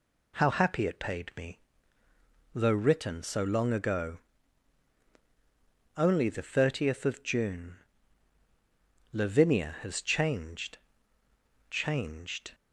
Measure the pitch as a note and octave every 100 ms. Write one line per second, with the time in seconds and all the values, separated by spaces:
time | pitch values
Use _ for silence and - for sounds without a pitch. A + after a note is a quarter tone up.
0 | _ _ _ - D3 - F#3 - F#2+ -
1 | - F2+ F2 - E2+ - _ _ _ _
2 | _ _ _ _ _ A#2+ A2+ G#2+ A#2 D#3
3 | G#2 E2 - G#2+ G2 A2 A#2+ A2 G#2 F#2
4 | E2 E2 _ _ _ _ _ _ _ _
5 | _ _ _ _ _ _ _ _ _ -
6 | E3+ F#3 A2+ F#2+ - - C3+ - C#3+ B2+
7 | C#3 - - A#2+ A2 F2 F2 F2+ _ _
8 | _ _ _ _ _ _ _ _ _ _
9 | _ A2 G#2 A2 E3 A#2 D2+ D#2 G#2 -
10 | - - D#3 A2+ D#2+ E2 - - _ _
11 | _ _ _ _ _ _ _ - - D3+
12 | E2 D#2+ E2+ - - - _